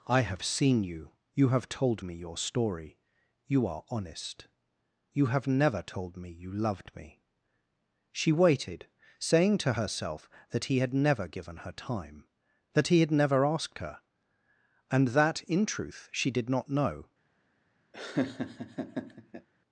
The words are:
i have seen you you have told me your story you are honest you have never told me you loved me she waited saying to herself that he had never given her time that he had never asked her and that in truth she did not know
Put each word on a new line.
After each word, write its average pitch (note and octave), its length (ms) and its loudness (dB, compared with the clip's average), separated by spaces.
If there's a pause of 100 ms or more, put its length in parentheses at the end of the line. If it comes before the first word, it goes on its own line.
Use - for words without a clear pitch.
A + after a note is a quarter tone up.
i C3 140 4
have F#2+ 220 -4
seen C3 400 2
you D#2+ 280 -8 (220)
you C#3 160 4
have B2 200 0
told A#2+ 340 -2
me F2 140 -8
your E2+ 220 -10
story F#2 600 -4 (480)
you C3 220 2
are D#2+ 220 -6
honest - 580 -8 (640)
you C#3+ 160 2
have C3 180 -2
never C3 360 2
told F2+ 340 -8
me F2+ 140 -12
you F2 220 -12
loved G#2 440 -4
me D#2 240 -18 (920)
she - 200 0
waited D3+ 560 2 (300)
saying F#3 420 4
to B2+ 140 2
herself F#2+ 580 -4 (200)
that - 160 -2
he C3 140 2
had B2+ 140 0
never C3+ 340 2
given E2+ 300 -10
her F2+ 140 -12
time D2+ 560 -8 (460)
that D3+ 160 2
he F3 100 6
had D#3+ 120 4
never C#3+ 340 4
asked D3+ 340 -2
her D2+ 200 -10 (920)
and C3 180 4
that D3+ 340 2
in F#3 220 0
truth - 460 -8
she - 180 -2
did A#2+ 200 -2
not B2+ 200 -2
know B2+ 400 -2 (2750)